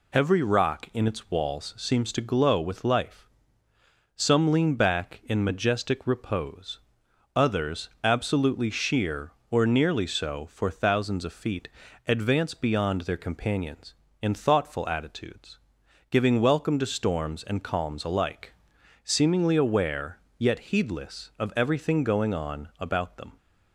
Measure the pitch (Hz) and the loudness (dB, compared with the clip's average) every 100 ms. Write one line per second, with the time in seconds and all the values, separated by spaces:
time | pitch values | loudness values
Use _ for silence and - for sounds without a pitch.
0 | _ 143 147 190 117 101 85 76 - 117 | _ 0 2 2 4 2 2 -2 -8 -2
1 | 110 107 - 85 73 73 - - - 123 | -2 -2 -4 -2 -2 -6 -10 -12 -2 0
2 | 117 - 117 123 143 98 82 92 120 123 | 0 -6 -2 2 4 2 0 -4 0 0
3 | 82 - _ _ _ _ _ _ _ _ | -2 -14 _ _ _ _ _ _ _ _
4 | _ - - 147 160 160 165 120 101 87 | _ -6 2 4 4 4 2 2 2 2
5 | 90 - - 107 98 92 117 120 - 131 | -4 -16 -2 0 0 0 -2 -2 -2 -4
6 | - 123 - 98 71 95 92 - _ _ | -2 -4 -2 -4 -4 -12 -16 -16 _ _
7 | _ _ _ 127 139 95 76 82 - _ | _ _ _ 0 2 0 -4 -6 -12 _
8 | 113 120 - 147 135 117 117 - - 143 | 0 0 0 2 2 0 -2 -2 -2 0
9 | 87 73 73 _ _ 120 113 123 160 143 | 0 -4 -10 _ _ 2 4 4 4 0
10 | 87 - 78 73 76 - 95 - 104 104 | -2 -4 -4 -6 -10 -4 -4 0 0 2
11 | 104 95 85 - 113 90 - - - - | 0 -4 -6 -8 -6 -6 -10 -20 -20 -12
12 | - 117 110 139 165 - 120 107 101 95 | -2 0 2 0 0 -2 0 2 0 -2
13 | 85 87 90 85 110 101 82 - - _ | -4 -6 -6 -4 -2 -2 -4 -10 -20 _
14 | _ _ 107 101 - 151 - - 82 80 | _ _ -4 0 2 2 0 -6 -4 -4
15 | 76 - - - - - _ _ _ _ | -6 -14 -16 -18 -20 -20 _ _ _ _
16 | _ 131 127 120 117 151 156 143 131 - | _ 2 4 4 4 4 2 -2 -2 -2
17 | 104 85 78 80 - 98 - 90 78 76 | 0 0 -4 -6 -6 -6 -2 -4 -4 -6
18 | 85 95 82 - - _ _ _ _ _ | -4 -2 -2 -6 -20 _ _ _ _ _
19 | - - 151 180 170 160 131 107 82 71 | -6 2 2 4 2 2 2 2 0 -2
20 | 73 - _ _ 117 110 - 202 139 80 | -8 -12 _ _ 0 0 -2 -2 0 -6
21 | 69 - - _ 107 117 123 156 - 160 | -10 -16 -18 _ -4 0 0 -2 0 0
22 | 117 104 107 87 76 73 76 _ 87 92 | 2 2 2 -2 -4 -8 -12 _ -4 -4
23 | 87 - - - _ _ _ | -4 -12 -18 -18 _ _ _